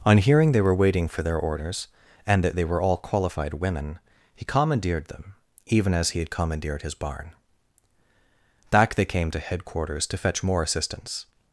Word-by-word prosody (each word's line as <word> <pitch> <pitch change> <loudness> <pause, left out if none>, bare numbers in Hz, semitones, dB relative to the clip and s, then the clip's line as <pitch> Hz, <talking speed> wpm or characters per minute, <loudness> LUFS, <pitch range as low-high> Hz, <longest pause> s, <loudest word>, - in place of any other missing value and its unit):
On 105 0 +8
hearing 150 +9 +6
they 110 -6 +4
were 95 -2 +4
waiting 95 -3 +3
for 85 - -6
their 80 0 -1
orders, 80 +2 -4 0.4
and 100 -3 +4
that 90 - 0
they 90 - +1
were 85 +1 -1
all 90 -1 +2
qualified 90 -6 -3
women, 80 -2 -5 0.4
he - - -13
commandeered 120 - 0
them, 100 0 -17 0.3
even 110 -5 +3
as 85 0 +2
he - - -4
had 80 -1 -5
commandeered 75 -3 -4
his - - -7
barn. - - -9 1.4
Back 105 +2 +6
they 100 - +3
came 85 -2 -2
to - - -5
Headquarters - - -4
to - - -5
fetch - - -1
more 95 -3 +1
assistance. 80 - -3
90 Hz, 175 wpm, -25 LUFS, 80-100 Hz, 1.4 s, On